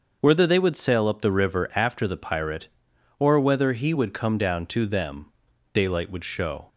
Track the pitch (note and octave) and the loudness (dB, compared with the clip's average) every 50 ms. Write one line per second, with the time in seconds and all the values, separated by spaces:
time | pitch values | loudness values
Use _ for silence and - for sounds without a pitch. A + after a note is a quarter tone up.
0 | _ _ _ _ - C#3+ D#3 D#3+ F#3 D#3+ F3 F#3 F#3 F3+ D3+ - - - B2 A2+ | _ _ _ _ 4 4 6 6 4 4 4 4 4 0 0 0 0 2 2 2
1 | G#2+ G#2+ G#2 - - G#2+ F#2+ G2 G2 F#2 E2+ F#2 F2+ - - G#2 A2 B2 - - | 2 0 0 0 0 2 2 2 2 2 0 -2 -4 -2 -2 -2 -2 -2 -2 -4
2 | A#2 F#2+ F2+ D#2 - - E2 D#2+ D#2+ D#2 D2+ D#2 - _ _ _ _ _ _ _ | -4 -4 -4 -8 -6 -6 -4 -4 -4 -6 -6 -8 -12 _ _ _ _ _ _ _
3 | _ _ _ _ C#3+ C#3+ D3+ D3 C3+ C#3 C#3 C3 C#3 C3 B2+ A2+ C3 D#3 E3 C#3+ | _ _ _ _ 2 2 4 4 4 2 2 2 2 0 0 -2 -2 -2 0 0
4 | A#2+ G2 - - - A2 A2 G#2 G#2 F#2 F2 E2+ E2+ - - A#2+ A2+ G2+ G#2 F#2+ | -2 -4 -4 -4 -2 -2 0 0 0 -2 -2 -4 -6 -4 -2 -2 -2 0 -2 -4
5 | E2+ D2 C#2+ D2 D2+ _ _ _ _ _ _ _ _ _ _ G#2+ F#2+ F#2+ F2+ E2+ | -4 -6 -8 -14 -16 _ _ _ _ _ _ _ _ _ _ 0 0 2 0 -4
6 | F2 F#2 F#2 E2+ - - - - F2+ D#2+ C#2+ C#2+ - _ _ | -4 -6 -10 -10 -10 -10 -6 -6 -6 -6 -6 -10 -14 _ _